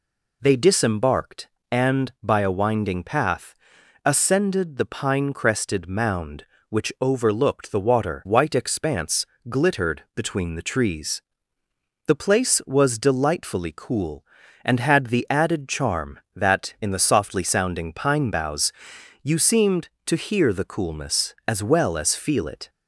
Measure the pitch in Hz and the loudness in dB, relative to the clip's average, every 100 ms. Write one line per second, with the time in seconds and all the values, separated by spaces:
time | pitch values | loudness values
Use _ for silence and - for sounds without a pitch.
0 | _ _ _ _ 139 131 170 196 120 107 | _ _ _ _ 2 4 4 4 0 2
1 | 127 101 - - - _ _ 123 131 135 | 2 2 -2 -18 -20 _ _ 0 2 0
2 | 127 _ 101 107 98 92 104 110 101 90 | -4 _ 0 2 2 0 0 0 -2 -4
3 | - 101 98 85 - _ _ _ _ _ | -4 -2 -2 -2 -8 _ _ _ _ _
4 | - 147 - 190 202 190 175 127 113 - | 0 0 2 2 2 -2 -4 -4 -6 -2
5 | 139 135 139 135 117 107 - 101 85 95 | -2 0 -2 0 0 0 -2 -4 -4 -2
6 | 113 90 78 73 - _ _ 107 - - | 0 -2 -6 -12 -18 _ _ -4 -4 -2
7 | 131 131 113 107 139 - - 104 101 120 | -2 2 2 2 0 0 -4 -2 2 2
8 | 92 69 92 110 151 131 - - 160 107 | 0 -6 2 2 4 0 -2 -4 -2 -2
9 | 76 - - _ 120 123 180 175 85 73 | -2 -4 -6 _ -6 0 0 2 -2 -2
10 | _ - - 104 87 80 - 135 113 80 | _ -8 -4 -4 -4 -6 -4 0 0 -2
11 | 76 - _ _ _ _ _ _ _ _ | -6 -8 _ _ _ _ _ _ _ _
12 | - 151 - 214 254 - - 139 139 113 | 0 0 4 2 2 -2 2 4 4 4
13 | 139 131 139 175 - 95 85 - - 117 | 2 2 0 -2 -4 -4 -6 -8 -4 -2
14 | 82 71 _ _ - _ - 123 131 143 | -2 -6 _ _ -20 _ -2 0 4 2
15 | 123 123 - 139 165 165 135 - 131 85 | 4 -2 0 0 0 -2 -4 -2 -2 -2
16 | 73 73 _ - 98 95 - - 107 95 | -6 -14 _ -2 2 2 -2 -8 -4 0
17 | - 113 101 98 87 104 92 85 82 - | 4 4 2 -4 0 0 0 -2 -6 -4
18 | 143 147 127 85 78 76 - - - - | -2 0 0 -2 -4 -2 -4 -4 -20 -20
19 | - _ 135 160 - 226 202 180 - _ | -20 _ -2 0 2 4 2 0 -4 _
20 | - 165 - 208 139 92 92 - 85 78 | -4 -4 -2 2 2 0 -4 -4 -4 -6
21 | 71 - - - - 104 104 165 120 82 | -4 -4 -4 -6 -4 -4 2 2 2 0
22 | - - - 135 73 - - _ | -2 -2 0 -2 -2 -10 -18 _